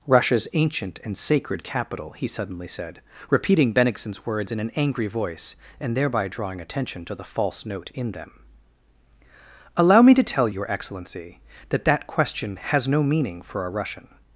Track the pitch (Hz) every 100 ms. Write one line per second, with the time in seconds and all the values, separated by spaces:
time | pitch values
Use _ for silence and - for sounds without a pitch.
0 | - 127 - 117 - 160 156 - 98 -
1 | 110 98 - 151 - 90 - 127 117 -
2 | 78 - 120 - 98 87 87 - 85 -
3 | _ - - 135 - 190 127 107 123 104
4 | 107 101 - 107 101 110 110 - 147 127
5 | 107 113 98 80 - - - - 139 117
6 | 139 120 98 - 101 92 82 143 131 -
7 | 127 95 95 - 101 - 110 98 - -
8 | 120 90 78 - - - _ _ _ _
9 | _ _ _ - - - - - 175 208
10 | 247 262 - - 117 95 101 98 - 95
11 | 90 90 85 - - - - 139 - 147
12 | - - 143 - 107 95 - 143 123 147
13 | 143 160 120 85 - 101 90 101 98 -
14 | - - _